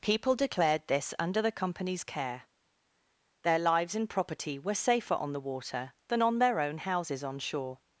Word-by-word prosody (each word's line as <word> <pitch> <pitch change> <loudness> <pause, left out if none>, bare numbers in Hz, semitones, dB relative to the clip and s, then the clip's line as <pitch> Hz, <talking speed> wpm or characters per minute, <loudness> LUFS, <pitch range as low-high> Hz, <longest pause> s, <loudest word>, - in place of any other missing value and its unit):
People 225 +5 +3
declared 165 - +2
this 140 +1 0
under 185 +6 +1
the 225 +1 +2
Company's 185 -3 -3
care 130 -4 -5 1.0
their 165 -1 +4
lives 170 +3 +3
and 220 0 -1
property 160 -7 -3
were 205 +9 -2
safer 240 +2 +3
on 145 - -3
the 145 - -4
water 130 -2 -6 0.2
than 235 -1 +2
on 230 +1 +4
their 250 -1 +5
own 150 +1 -1
houses 170 -6 -2
on 135 0 -5
shore. 130 -1 -4
170 Hz, 175 wpm, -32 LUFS, 140-210 Hz, 1.0 s, their